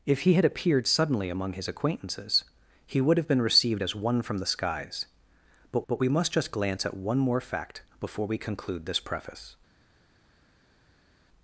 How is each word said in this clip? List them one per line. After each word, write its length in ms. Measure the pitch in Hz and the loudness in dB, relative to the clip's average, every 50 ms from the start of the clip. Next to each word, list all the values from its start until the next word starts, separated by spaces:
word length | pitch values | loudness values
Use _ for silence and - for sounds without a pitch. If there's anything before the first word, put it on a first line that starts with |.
| _ | _
If 160 | - 143 - | 2 0 4
he 120 | - 185 175 | 6 6 6
had 120 | 180 185 | 8 6
appeared 420 | 147 - - - 180 147 131 117 | 4 2 2 2 4 4 4 4
suddenly 420 | - - - 160 156 135 104 98 90 | 2 2 2 2 2 2 0 0 -2
among 240 | 87 95 95 95 92 | -2 -2 -2 -4 -4
his 140 | 95 92 | -6 -6
acquaintances, 760 | - 87 - - 147 170 - - 98 - - 101 107 - - - - _ _ _ _ _ _ _ | -8 -4 -2 -2 -2 -2 -4 -8 -10 -10 -10 -6 -2 -2 -2 -2 -2 _ _ _ _ _ _ _
he 160 | - - 135 | -2 0 2
would 160 | 131 143 165 | 4 4 4
have 100 | 170 156 | 2 4
been 140 | - 143 127 | 2 2 2
received 400 | 117 110 - - - 120 113 98 | 4 6 4 4 4 4 0 0
as 140 | 95 - - | -2 -4 -4
one 260 | 104 101 117 120 120 | -2 0 0 0 0
from 180 | 113 - 113 95 | 0 -2 -4 -4
the 60 | 92 | -2
skies; 600 | - - - 95 87 80 73 - - - - - _ _ _ _ _ _ _ _ _ _ _ _ _ | -4 -4 -2 -2 -4 -4 -4 -8 -10 -10 -10 -12 _ _ _ _ _ _ _ _ _ _ _ _ _
but 140 | - 120 - | -4 -4 -2
but 140 | - 127 - | -2 -2 0
we 80 | 131 127 | 2 2
must 240 | 139 160 175 - | 2 2 0 2
just 200 | - 165 - - | 0 -2 -2 -2
glance 340 | - 110 101 98 95 95 - | -2 -2 -2 0 -2 -2 -4
at 100 | - - | -6 -6
one 220 | 98 95 101 120 135 | -4 -4 0 0 2
more 220 | 135 123 120 127 | 2 2 0 0
fact 420 | - - - 82 78 - - - - _ _ _ | -2 -4 -6 -6 -6 -8 -14 -20 -20 _ _ _
before 260 | - - - - 107 | -8 -6 -4 -4 -2
we 120 | 98 110 107 | -2 -2 -4
conclude 480 | - 113 104 - - - 92 85 80 | -2 -6 -6 -6 -6 -6 -6 -6 -6
this 140 | 90 85 - | -4 -4 -4
preface. 560 | - - - - - - - - - - - _ _ _ _ _ _ _ _ _ _ _ _ _ _ _ _ _ _ _ _ _ _ _ _ _ _ _ _ _ _ _ _ _ _ _ _ _ | -4 -4 -6 -6 -6 -12 -16 -16 -20 -20 -20 _ _ _ _ _ _ _ _ _ _ _ _ _ _ _ _ _ _ _ _ _ _ _ _ _ _ _ _ _ _ _ _ _ _ _ _ _